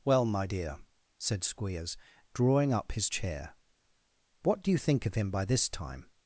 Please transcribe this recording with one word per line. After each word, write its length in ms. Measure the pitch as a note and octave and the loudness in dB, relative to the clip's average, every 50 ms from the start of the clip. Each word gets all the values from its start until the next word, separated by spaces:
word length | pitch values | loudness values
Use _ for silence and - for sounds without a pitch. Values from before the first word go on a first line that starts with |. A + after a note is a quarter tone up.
| _ | _
'Well, 220 | C#3 C3 C3 B2 | 4 4 4 4
my 220 | A2+ G2+ G2 G2 | 2 2 0 0
dear,' 340 | F#2 G2+ F#2 E2+ D2+ C#2+ - - _ _ _ _ _ _ | -2 -2 -4 -4 -4 -8 -10 -16 _ _ _ _ _ _
said 260 | _ - - A2 F#2 - | _ -4 -2 -2 -2 -2
Squeers, 540 | - - - A2 G2 F#2 E2 E2 E2+ - - - - - _ _ _ _ | -6 -6 -6 -6 -4 -4 -4 -6 -8 -10 -12 -14 -20 -20 _ _ _ _
drawing 400 | - B2 B2+ C3+ C#3 C#3+ C#3+ B2 | 2 4 6 6 4 4 4 2
up 200 | G#2 - - - | 0 0 -2 -4
his 180 | A2+ G2+ - | -2 -2 -2
chair, 480 | - - - F#2 D#2 C#2+ D2 D#2+ - _ _ _ _ _ _ _ _ _ _ _ _ _ _ _ _ _ | -4 -4 -4 -4 -4 -6 -8 -12 -16 _ _ _ _ _ _ _ _ _ _ _ _ _ _ _ _ _
'what 200 | - F3+ G#3+ G3+ | 0 0 0 2
do 80 | - G3 | 2 2
you 80 | F#3 D3 | 2 2
think 280 | - - C#3+ B2+ - | 4 2 2 2 2
of 80 | A2+ - | 0 0
him 160 | A#2 G2+ G2 | 0 -2 0
by 140 | F#2 G2 G2 | -2 -2 0
this 240 | F#2+ C3 A#2 - - | 0 0 0 0 -2
time? 420 | - - - - C3 C3 - _ _ _ _ | -4 -8 -8 -10 -10 -12 -14 _ _ _ _